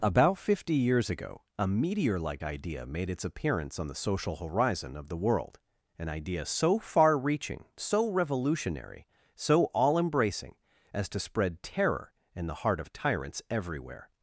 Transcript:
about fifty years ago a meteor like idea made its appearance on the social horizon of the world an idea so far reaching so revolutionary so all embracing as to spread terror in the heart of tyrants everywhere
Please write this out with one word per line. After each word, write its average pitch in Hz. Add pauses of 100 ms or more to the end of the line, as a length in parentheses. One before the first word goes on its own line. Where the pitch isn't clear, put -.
about 127
fifty 196
years 123
ago - (160)
a 98
meteor 123
like 76
idea 73
made 85
its 90
appearance 87
on 78
the 67
social 92
horizon 85
of 73
the 85
world 95 (400)
an 82
idea 78
so 180
far 156
reaching 143 (100)
so 226
revolutionary 131 (260)
so 156
all 143
embracing 147 (380)
as 101
to 101
spread 92
terror 170 (200)
in 87
the 78
heart 101
of 78
tyrants 78
everywhere 76 (140)